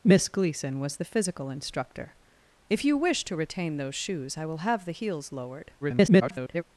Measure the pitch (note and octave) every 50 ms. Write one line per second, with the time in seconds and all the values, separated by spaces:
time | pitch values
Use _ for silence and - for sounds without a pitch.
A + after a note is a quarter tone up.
0 | _ G#3+ G3 F3+ - - - G3 F#3+ E3 D3 - - C#3 C3+ C3+ C#3 C#3+ - -
1 | E3+ - - A3+ G3 F3+ - - C#3 C3+ C3 C#3 - - - D3 B2+ _ _ -
2 | - - - _ _ _ _ _ _ _ _ _ _ _ G#3 A3+ - C#4+ D4 C#4
3 | D#4+ F4+ D4 - - - F#3+ D#3 D#3+ - - F#3+ F3 E3 D3+ C#3+ C#3 C3+ C#3 -
4 | - - F#3+ D#3 C3 C3+ - D#3 D#3 D#3+ D#3+ D#3 E3+ A3+ A#3+ G#3+ F3+ F3 E3 -
5 | A3 G#3+ F3+ D3 C#3 - C#3+ C3+ B2+ B2 B2+ D3+ - - - _ C#3 D3 B2+ -
6 | G3+ - F#3 F#3+ - C3 - C3 B2+ - - E3+ E3+ _ _